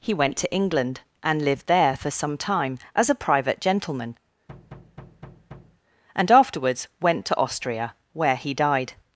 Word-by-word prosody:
He 220 -3 -2
went 140 -5 +1
to 180 - -2
England 155 -9 -1 0.2
and 155 -1 0
lived 140 -1 -1
there 170 -6 +4
for 145 +2 -6
some 145 0 -4
time 135 -10 -2 0.2
as 230 +6 +4
a 285 - +1
private 135 -1 +1
gentleman, 155 - -2 2.0
and 195 +2 +1
afterwards 130 - +5
went 170 -2 +1
to - - 0
Austria, 115 -1 -3 0.2
where 155 -5 +2
he 135 +3 -6
died. 140 -4 0
145 Hz, 145 wpm, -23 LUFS, 130-180 Hz, 2.0 s, afterwards